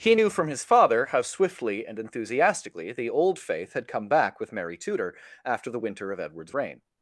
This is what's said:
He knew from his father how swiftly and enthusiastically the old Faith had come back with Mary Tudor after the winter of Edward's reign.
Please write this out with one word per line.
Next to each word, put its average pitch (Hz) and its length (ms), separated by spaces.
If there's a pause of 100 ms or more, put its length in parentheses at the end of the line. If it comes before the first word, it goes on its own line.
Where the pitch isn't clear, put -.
He 226 140
knew 220 160
from 175 180
his 143 160
father 139 440
how 127 160
swiftly 120 600
and 107 140
enthusiastically 113 920
the 117 180
old 175 260
Faith 85 360
had 127 160
come 107 180
back 113 320
with 104 140
Mary 87 240
Tudor 110 420 (260)
after 120 260
the 120 80
winter 101 360
of 90 80
Edward's 80 340
reign. 98 300 (200)